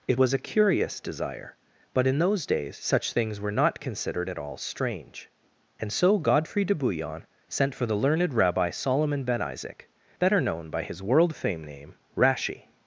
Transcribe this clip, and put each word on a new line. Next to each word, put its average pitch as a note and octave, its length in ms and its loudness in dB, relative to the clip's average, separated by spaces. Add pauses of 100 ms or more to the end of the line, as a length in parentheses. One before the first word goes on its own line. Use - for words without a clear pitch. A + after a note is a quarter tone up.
It B2 120 2
was B2+ 160 4
a C3+ 60 0
curious D#3 600 2
desire, C#2 560 -6 (360)
but B2+ 140 2
in C3+ 120 2
those F#3 280 0
days D2 300 -2
such - 360 -2
things A2 280 -2
were G#2 100 -2
not C3 300 0
considered F2+ 500 -4
at F2 80 -6
all D2 200 -8
strange, - 720 -8 (500)
and G#2+ 120 -4
so G3 260 4
Godfrey D#3 460 2
de F#3+ 120 2
Bouillon E2+ 500 -2 (240)
sent C#3 240 0
for B2 120 -2
the A2 100 0
learned D3 380 2
Rabbi F2+ 360 4
Solomon C#3+ 540 -2
ben A#2+ 180 -2
Isaac, - 480 -8 (300)
better F#3+ 200 4
known E2+ 300 -2
by E2 140 -2
his F2 180 -8
world D3 340 4
famed E2 300 -2
name D2 300 -14 (200)
Rashi. - 520 0 (180)